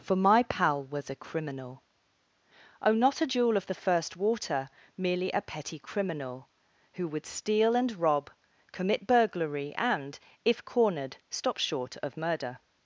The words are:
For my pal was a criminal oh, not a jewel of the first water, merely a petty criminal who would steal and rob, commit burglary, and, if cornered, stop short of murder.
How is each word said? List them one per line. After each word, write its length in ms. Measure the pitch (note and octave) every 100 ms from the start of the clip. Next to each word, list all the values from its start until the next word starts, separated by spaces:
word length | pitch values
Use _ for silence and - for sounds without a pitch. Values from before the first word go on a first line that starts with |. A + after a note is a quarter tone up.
For 140 | -
my 260 | F#3 G3 A3+
pal 420 | B3 - E3+ C#3+
was 280 | C3+ C#3+ -
a 40 |
criminal 680 | C3+ - E3 D3+ C3+ B2+ C3 _ _ _ _ _ _ _ - - _
oh, 120 | G#3+
not 280 | A3 B3+ -
a 60 | C#4+
jewel 280 | B3+ A#3+
of 120 | G#3 -
the 80 |
first 420 | - - E3+ D#3+ F3
water, 500 | G3+ A3+ - C#3+ C#3 _ - -
merely 320 | F#3 F3+ F3+
a 100 | G3
petty 360 | - D#3+ - D#3
criminal 720 | - G#3 G3 D#3 C3 B2+ C3 _ _ _ _
who 140 | - E3+
would 200 | D3+ -
steal 480 | - - G#3+ A3
and 200 | A#3+ B3+
rob, 360 | G3 E3 D3 C#3 - _ _ _
commit 340 | - F#3 A3+
burglary, 680 | F#3+ B3 A3 F3+ D#3+ D3 C#3+
and, 420 | - B3 F3+ C#3 - - _
if 220 | - A#3
cornered, 520 | - B3 A3 D#3+ C3+ - _
stop 280 | - - -
short 380 | - C#3+ B2+ -
of 200 | C#3+ D#3+
murder. 400 | E3 D#3+ B2+ B2 _ _